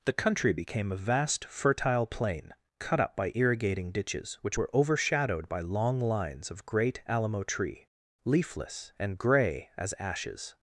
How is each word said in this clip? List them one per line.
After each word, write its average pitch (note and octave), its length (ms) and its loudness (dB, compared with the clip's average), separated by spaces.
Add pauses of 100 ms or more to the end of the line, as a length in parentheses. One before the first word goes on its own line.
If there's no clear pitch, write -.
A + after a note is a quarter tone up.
The B2+ 80 2
country - 380 2
became G2 400 -2
a F#2+ 40 -2
vast A#2+ 500 0
fertile B2+ 600 2
plain, F#2+ 480 -4 (240)
cut - 240 0
up - 160 -2
by G2 180 0
irrigating G#2+ 560 2
ditches - 480 -4
which - 180 -2
were G#2+ 160 0
overshadowed C#3+ 800 2
by F2 120 -2
long G#2+ 400 0
lines F2+ 500 -2
of - 160 -12
great A2+ 400 2
alamo A2 360 0
tree, - 440 -4 (360)
leafless - 760 -2
and G2 180 -2
gray A#2 580 2
as F#2 240 -4
ashes. - 560 -8 (160)